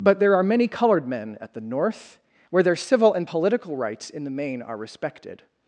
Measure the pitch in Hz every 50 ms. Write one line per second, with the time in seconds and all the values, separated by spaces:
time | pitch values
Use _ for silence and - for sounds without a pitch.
0 | 190 196 196 190 202 202 196 185 185 190 226 240 240 226 - - 240 233 202 165
1 | 135 123 127 117 107 110 107 - 110 - _ 117 110 113 123 139 170 226 220 -
2 | - - - _ _ _ _ _ _ _ - 185 180 180 170 165 - - 262 233
3 | 226 214 190 180 175 - - 165 165 202 233 233 - 180 147 131 120 107 110 -
4 | - - - 156 143 139 135 139 147 143 131 123 117 - 113 104 110 110 - -
5 | - 147 - - - 101 92 - _ _ _ _ _